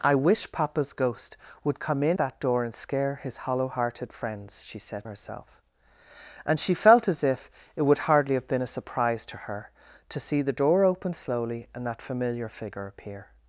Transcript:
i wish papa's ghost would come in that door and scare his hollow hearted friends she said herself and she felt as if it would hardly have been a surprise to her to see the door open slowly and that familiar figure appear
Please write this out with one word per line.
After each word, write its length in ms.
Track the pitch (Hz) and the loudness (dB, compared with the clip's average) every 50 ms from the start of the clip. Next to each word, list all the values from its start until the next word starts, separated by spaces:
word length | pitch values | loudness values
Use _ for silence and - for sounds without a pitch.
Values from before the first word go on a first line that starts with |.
| - | 4
i 120 | 143 143 | 4 4
wish 360 | 135 135 165 214 - - - | 4 4 4 2 2 0 -6
papa's 420 | - - 156 147 _ 156 139 - - | -2 -2 -2 -2 _ -4 -4 -4 -2
ghost 440 | - 131 123 117 - - - - _ - - - _ _ | -2 -2 -2 -2 -4 -10 -12 -12 _ -20 -20 -20 _ _
would 160 | 147 139 - | -4 -4 -2
come 220 | - - 151 139 | -4 -4 -2 0
in 180 | 143 156 180 | 2 0 2
that 220 | 185 151 131 - _ | 0 -2 -4 -4 _
door 260 | 147 131 123 123 120 | 0 0 2 2 0
and 80 | 117 | -2
scare 440 | 113 - - - - 135 139 139 139 | -2 -4 -4 -2 -2 -2 -2 -2 -4
his 280 | 139 - 135 - - - | -6 -8 -8 -8 -6 -4
hollow 240 | - 127 127 131 131 | -2 0 0 -2 -2
hearted 440 | - 127 120 120 - - 123 - - | 0 -2 -2 -2 -2 -6 -10 -10 -8
friends 480 | - - 113 107 101 101 101 - - | -8 -6 -6 -6 -8 -8 -8 -8 -8
she 160 | - - - 107 | -8 -8 -10 -8
said 260 | - - 113 104 - | -6 -6 -6 -8 -8
herself 580 | 113 104 - - - 107 - - - - _ _ _ _ _ _ _ _ _ - - - - - - - - - | -8 -8 -8 -8 -8 -8 -12 -12 -18 -20 _ _ _ _ _ _ _ _ _ -20 -20 -20 -20 -20 -20 -20 -10 -2
and 160 | - 156 151 | 0 0 2
she 140 | - - 180 | 2 0 0
felt 340 | - - 214 233 240 - - | 6 10 8 8 10 8 0
as 140 | 165 - | 0 2
if 300 | - 135 131 - - - _ - - - _ | 2 0 0 -2 -6 -20 _ -20 -20 -14 _
it 60 | - | 0
would 280 | 151 139 143 - - - | 6 6 6 4 6 4
hardly 240 | 156 147 139 139 135 | 4 4 6 4 0
have 140 | 127 - - | 0 0 -2
been 140 | 135 127 | -2 -2
a 140 | 127 120 - | 0 -2 -4
surprise 480 | 131 - - - 135 120 117 117 113 - | -6 -6 -6 -2 0 0 0 0 -2 -6
to 120 | - - - - | -8 -10 -12 -10
her 240 | - 104 104 107 - _ _ - - - - _ _ | -8 -10 -10 -10 -14 _ _ -20 -20 -20 -20 _ _
to 120 | - 147 | -4 -2
see 220 | - - 147 143 | -2 0 0 0
the 100 | 139 139 | 0 0
door 320 | 131 147 139 147 170 196 196 | 0 2 4 4 6 6 4
open 300 | 185 185 185 - 180 165 | 4 2 0 -4 -4 -4
slowly 540 | - - - 123 120 120 117 117 117 117 - | -4 -2 -2 -2 -2 -2 -2 -4 -8 -10 -12
and 140 | - 123 123 | -12 -6 -6
that 160 | 120 117 - | -6 -6 -6
familiar 460 | - - 131 123 123 123 120 120 117 110 | -8 -6 -4 -2 -2 -2 -2 -4 -6 -8
figure 400 | - - 113 107 - 101 101 98 | -8 -10 -10 -8 -8 -8 -10 -10
appear 400 | - - - 107 101 98 95 - _ _ _ | -12 -14 -14 -12 -12 -12 -14 -18 _ _ _